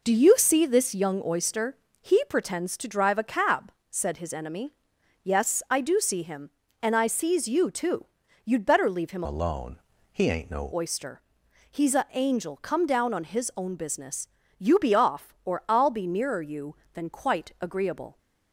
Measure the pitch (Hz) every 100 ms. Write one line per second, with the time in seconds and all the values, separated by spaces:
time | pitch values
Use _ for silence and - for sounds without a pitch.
0 | - 226 311 523 - 311 320 240 254 190
1 | 190 190 165 170 - 220 233 - _ _
2 | - 392 587 277 - 175 180 - 233 202
3 | 196 208 220 330 392 - - _ _ -
4 | 190 165 175 156 156 170 277 _ _ _
5 | _ _ 185 190 226 - - 262 262 392
6 | - 185 165 147 143 _ _ _ 226 226
7 | 226 - 330 359 220 277 320 - 349 -
8 | - _ _ _ - 247 190 - 254 180
9 | 165 190 165 76 82 101 62 - _ _
10 | _ - 180 82 - - - 170 170 -
11 | 135 123 _ _ _ _ _ - 285 269
12 | - 254 269 247 160 143 - 320 330 247
13 | 240 190 165 220 254 - 185 175 156 -
14 | 139 - - _ _ _ 196 381 277 202
15 | 220 143 - _ - 175 - 226 285 220
16 | 180 180 277 202 147 147 143 - _ -
17 | 165 - 269 185 - _ 175 190 190 156
18 | 117 _ _ _ _